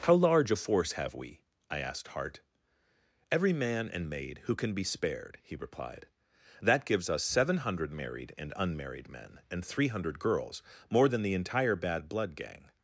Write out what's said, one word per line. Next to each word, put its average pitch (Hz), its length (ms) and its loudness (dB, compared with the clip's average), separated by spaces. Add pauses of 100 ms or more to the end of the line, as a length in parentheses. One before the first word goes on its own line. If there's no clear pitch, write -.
"How 170 100 10
large 165 340 6
a 107 60 6
force 95 380 2
have 67 200 -4
we?" 64 300 -12 (260)
I 76 80 -4
asked 67 320 -6
Hart. 73 300 -6 (920)
"Every 180 220 4
man 120 340 0
and 85 220 -4
maid 71 360 -6
who 117 100 2
can 110 180 -2
be 95 100 -2
spared," - 600 -4
he - 120 -10
replied. - 520 -12 (540)
"That 120 240 4
gives 92 240 2
us 76 120 0
seven 156 360 2
hundred 87 340 -2
married 64 460 -8
and 73 180 -8
unmarried 67 540 -4
men, 60 300 -16 (100)
and 87 140 -6
three 143 240 0
hundred 85 300 -4
girls, 80 440 -2 (280)
more 131 200 6
than 117 120 0
the 98 120 2
entire 110 420 0
Bad 85 320 -4
Blood 101 260 -4
Gang. - 360 -14 (140)